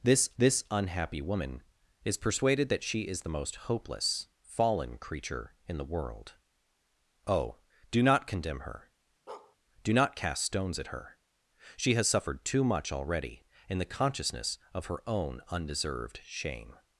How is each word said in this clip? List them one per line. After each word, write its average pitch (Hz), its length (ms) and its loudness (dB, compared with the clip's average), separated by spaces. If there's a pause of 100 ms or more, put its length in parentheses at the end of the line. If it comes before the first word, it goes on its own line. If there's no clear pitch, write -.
This 131 340 6
this 131 320 6
unhappy 90 520 0
woman 71 420 -2 (400)
is 107 140 0
persuaded 135 520 2
that 101 140 0
she 110 200 -2
is 92 180 -4
the - 80 -6
most 73 260 -2
hopeless, - 720 -2 (160)
fallen 85 540 0
creature - 580 -6 (140)
in 85 80 -4
the 71 80 -4
world. 69 480 -6 (920)
Oh, 73 340 0 (340)
do 120 100 6
not 135 240 6
condemn 78 340 -4
her! - 300 -12 (920)
Do 107 100 2
not 131 220 4
cast - 280 -2
stones 95 340 -2
at 71 100 -8
her! - 280 -12 (600)
She 123 160 4
has 113 160 4
suffered 78 340 0
too 135 180 2
much 104 300 2
already 71 500 -4 (280)
in 95 80 0
the 90 80 0
consciousness - 720 -2 (160)
of 92 120 -4
her 85 220 -4
own 87 400 0
undeserved 73 760 -4
shame. 58 520 -8 (260)